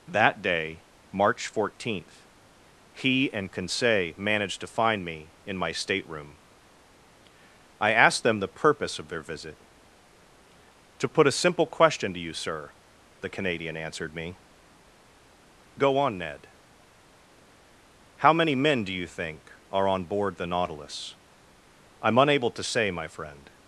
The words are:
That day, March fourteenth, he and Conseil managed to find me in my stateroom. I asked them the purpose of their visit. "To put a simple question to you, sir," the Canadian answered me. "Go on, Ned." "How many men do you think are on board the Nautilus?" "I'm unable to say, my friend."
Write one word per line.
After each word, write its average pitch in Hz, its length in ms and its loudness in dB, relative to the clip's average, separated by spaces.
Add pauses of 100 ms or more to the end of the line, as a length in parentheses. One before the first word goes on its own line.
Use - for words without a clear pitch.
That 107 340 2
day, 82 420 -2 (280)
March 101 360 2
fourteenth, - 760 -6 (680)
he 131 400 0
and 98 200 -6
Conseil 95 680 0
managed 104 440 -2
to 90 60 -10
find 110 380 0
me 80 280 -12 (120)
in 98 120 -8
my 85 140 -2
stateroom. 78 680 -6 (1400)
I 104 120 2
asked 131 320 6
them 110 160 4
the 95 80 -2
purpose - 500 0
of 76 120 -12
their 82 120 -8
visit. 76 400 -14 (1400)
"To 135 100 -2
put 151 200 4
a 131 40 4
simple 170 360 0
question 151 460 2
to 87 60 -8
you, 85 140 -8
sir," 78 400 -10 (480)
the - 80 -8
Canadian 82 480 -4
answered 80 360 -8
me. 82 260 -10 (1400)
"Go 135 200 2
on, 127 200 0
Ned." 76 300 -10 (1700)
"How 147 160 6
many 160 240 2
men 135 280 2
do 95 100 -4
you 90 120 -4
think 80 460 -8 (180)
are 98 180 2
on 95 180 0
board 101 320 -2
the 92 80 -4
Nautilus?" 85 720 -6 (840)
"I'm 113 180 4
unable 135 320 4
to - 120 -10
say, 110 260 0
my 80 200 -6
friend." 71 420 -14 (160)